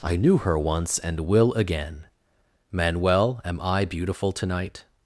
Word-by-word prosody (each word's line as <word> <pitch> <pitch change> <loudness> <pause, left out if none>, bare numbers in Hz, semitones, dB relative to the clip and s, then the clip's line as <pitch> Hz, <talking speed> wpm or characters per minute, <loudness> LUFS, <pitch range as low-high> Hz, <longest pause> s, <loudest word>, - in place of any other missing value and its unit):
I 85 0 -1
knew 175 - +5
her 80 - 0
once 80 +2 0
and 85 -1 -5
will 110 +9 +4
again. 80 -7 -3 0.7
Manuel, 90 +7 +2
am 85 -1 -5
I 95 +2 0
beautiful 95 +2 -3
tonight?" 95 0 -5
90 Hz, 145 wpm, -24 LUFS, 85-95 Hz, 0.7 s, knew